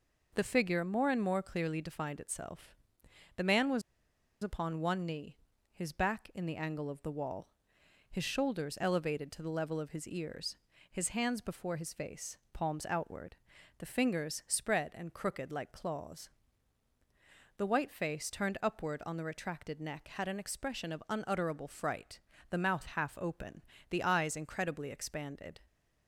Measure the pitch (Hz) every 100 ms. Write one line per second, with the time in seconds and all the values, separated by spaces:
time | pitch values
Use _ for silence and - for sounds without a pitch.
0 | _ _ _ - 196 254 190 175 180 214
1 | 277 254 190 190 190 180 165 156 160 -
2 | 151 143 - - - - - - _ _
3 | - - - - 185 208 269 254 - _
4 | _ _ _ _ 208 - 165 160 165 185
5 | 170 151 143 - _ _ _ - 170 -
6 | 190 220 - - 170 151 156 151 147 143
7 | 156 147 139 95 - _ _ _ - _
8 | _ - - - 277 185 147 - 185 180
9 | 160 147 139 - 160 160 156 160 147 156
10 | - 175 156 - - - _ - - -
11 | 180 220 240 240 - - 180 165 165 -
12 | - - - - _ - 160 151 - 170
13 | - - - - _ - - _ 170 -
14 | 254 170 151 - - - - 196 147 -
15 | 170 - 196 - 131 147 123 - 180 147
16 | 151 156 - _ _ _ _ _ _ _
17 | _ _ - - - - 196 247 285 -
18 | 160 151 - - 196 196 214 - 156 147
19 | - 165 160 151 - 165 - 151 156 147
20 | - - 190 196 - - 269 240 165 160
21 | - 214 - 190 170 147 135 - 156 123
22 | - - _ - - 175 190 180 - -
23 | 151 - 175 - - - - - - 180
24 | 185 180 156 156 151 - 175 151 143 -
25 | - 151 143 143 - - - _ _ _